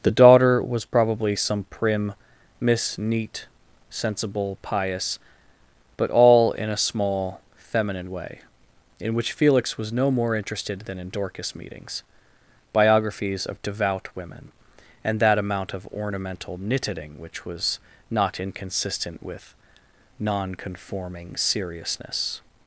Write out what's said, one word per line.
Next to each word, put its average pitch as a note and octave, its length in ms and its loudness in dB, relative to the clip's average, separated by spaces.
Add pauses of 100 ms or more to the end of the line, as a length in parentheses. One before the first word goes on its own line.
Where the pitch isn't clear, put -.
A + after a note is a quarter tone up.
The A2 80 4
daughter B2 520 8
was A#2+ 220 -4
probably A2 500 0
some G#2 340 -2
prim G#2 440 -2 (480)
Miss, A#2+ 360 0
neat, A2 480 -4 (440)
sensible, G2+ 720 -4
pious, F#2+ 580 -4 (800)
but - 140 0
all A#2+ 400 8
in - 180 -4
a G#2+ 80 -2
small G2 640 -2 (140)
feminine F#2+ 560 -4
way, - 280 -10 (600)
in A2+ 140 -4
which A#2 180 -2
Felix C#3 460 4
was A2 160 -6
no C3 180 2
more A#2 240 0
interested G#2 500 -6
than F#2+ 140 -8
in F2+ 120 -10
Dorcas F#2+ 440 -6
meetings, - 460 -12 (720)
biographies G#2+ 720 4
of - 160 -8
devout G2+ 540 -2
women, - 340 -12 (560)
and A2 140 0
that G#2+ 180 4
amount G2+ 360 -4
of F#2+ 180 -10
ornamental F#2+ 680 -6
knitting F#2+ 580 -4
which E2 280 -14
was E2+ 320 -6 (320)
not G#2 300 0
inconsistent F#2+ 840 -6
with - 300 -12 (680)
Non G2+ 360 -2
conforming F2+ 800 -10
seriousness. - 1040 -6 (260)